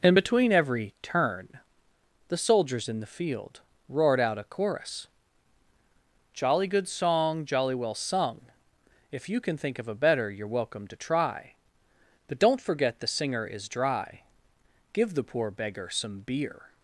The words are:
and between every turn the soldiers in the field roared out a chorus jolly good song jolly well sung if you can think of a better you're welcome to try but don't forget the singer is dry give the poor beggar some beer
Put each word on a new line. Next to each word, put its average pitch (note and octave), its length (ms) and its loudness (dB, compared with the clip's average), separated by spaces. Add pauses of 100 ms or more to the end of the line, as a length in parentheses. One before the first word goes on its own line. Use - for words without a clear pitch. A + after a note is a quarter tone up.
and F3+ 120 8
between A#3 400 4
every B2 480 2
turn A2 580 -2 (680)
the F3 80 -4
soldiers C#3+ 500 2
in A2 140 -4
the G#2 40 -8
field - 540 -6 (300)
roared C#3 300 4
out A2 180 2
a G#2 80 -8
chorus - 640 -6 (1300)
jolly E3 340 2
good F#3+ 200 0
song D#3+ 560 0
jolly C3 320 0
well A#2 180 -4
sung - 460 -2 (720)
if - 160 -10
you A#3 140 -2
can D#3+ 160 -2
think C#3 200 -6
of A2+ 120 -8
a G#2+ 60 -6
better B2+ 360 2
you're G#2 160 -8
welcome A2 400 -4
to A2+ 80 -16
try - 600 -4 (720)
but C3 120 -8
don't B3+ 220 6
forget C#3+ 400 0
the A#2 60 -4
singer B2 380 -2
is G#2 220 -10
dry B2 540 -2 (720)
give G#3 220 0
the C3 80 2
poor A2+ 280 -4
beggar G2+ 400 -6
some G2+ 300 -6
beer C3 500 -6 (120)